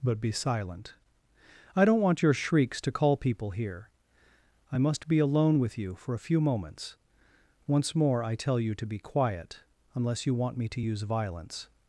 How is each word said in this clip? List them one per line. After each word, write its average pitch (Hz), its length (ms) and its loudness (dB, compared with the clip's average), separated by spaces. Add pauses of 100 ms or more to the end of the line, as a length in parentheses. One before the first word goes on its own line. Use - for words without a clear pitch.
But 117 160 0
be 113 120 -2
silent; 101 640 -6 (800)
I 190 100 6
don't 220 160 6
want 180 220 4
your 151 100 6
shrieks 135 500 2
to 127 100 -2
call 143 240 2
people 110 340 -4
here. 98 400 -8 (800)
I 139 80 -2
must 147 300 0
be 156 120 2
alone 151 400 4
with 120 180 -2
you 95 180 -6
for - 180 -8
a 110 60 -4
few 165 200 0
moments. 117 560 -2 (720)
Once 143 280 0
more 135 280 2
I 113 120 -2
tell 123 240 0
you 110 160 0
to 117 100 -8
be 107 140 -8
quiet, 107 600 -2 (360)
unless 120 300 -2
you 131 80 0
want 123 240 -2
me 117 120 -4
to 123 120 -6
use 110 240 -4
violence. 104 680 -6 (200)